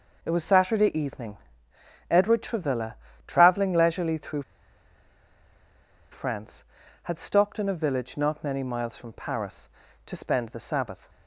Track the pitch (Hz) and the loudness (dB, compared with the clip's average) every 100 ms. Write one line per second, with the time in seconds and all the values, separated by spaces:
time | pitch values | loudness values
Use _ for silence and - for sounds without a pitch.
0 | _ - - 170 - 190 185 214 - 156 | _ -12 -4 -2 4 4 4 0 0 0
1 | 143 - 113 101 - - _ _ - - | -4 -6 -12 -12 -20 -20 _ _ -20 -20
2 | _ 170 196 226 - 214 156 120 113 - | _ 2 4 2 0 -4 -2 -2 -4 -8
3 | - - - - 175 180 196 170 165 165 | -20 -20 -4 8 8 8 0 4 2 2
4 | 165 160 - 147 139 _ _ _ _ _ | -2 -4 -4 -8 -8 _ _ _ _ _
5 | _ _ _ _ _ _ _ _ _ _ | _ _ _ _ _ _ _ _ _ _
6 | - - 135 107 107 - - - - - | -20 -6 -4 -4 -6 -14 -16 -20 -20 -12
7 | - - - 302 311 - 196 175 151 131 | -8 -4 2 2 2 0 -2 0 0 0
8 | 123 - 147 156 147 135 131 123 120 - | -4 -2 -2 -2 -4 -4 -2 -2 -4 -6
9 | 120 - - 127 98 - - - - _ | -12 -10 -6 -4 -4 -8 -16 -20 -20 _
10 | - 175 - 131 117 113 - 147 123 95 | -10 -10 -2 -2 -2 -8 -4 -4 -4 -10
11 | - _ | -18 _